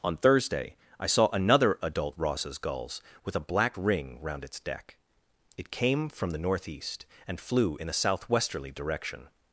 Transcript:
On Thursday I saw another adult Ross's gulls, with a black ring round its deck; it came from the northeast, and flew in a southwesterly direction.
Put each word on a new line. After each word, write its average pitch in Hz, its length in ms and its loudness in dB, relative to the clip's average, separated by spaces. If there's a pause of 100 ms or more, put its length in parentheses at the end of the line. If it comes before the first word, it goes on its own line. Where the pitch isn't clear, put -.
On 85 140 0
Thursday 127 580 4 (240)
I - 80 -4
saw 110 240 6
another 104 500 4
adult 78 360 -4
Ross's 73 400 -4
gulls, 65 440 -6 (220)
with - 120 -6
a 95 40 0
black 101 380 0
ring 80 440 0
round 73 240 -6
its - 160 -12
deck; - 360 -8 (600)
it - 140 -10
came 139 380 0
from 92 220 -4
the 78 80 -4
northeast, 85 680 -4 (220)
and 87 140 -6
flew 110 360 2
in 82 120 -8
a 78 40 -4
southwesterly 95 800 0
direction. 71 580 -6 (240)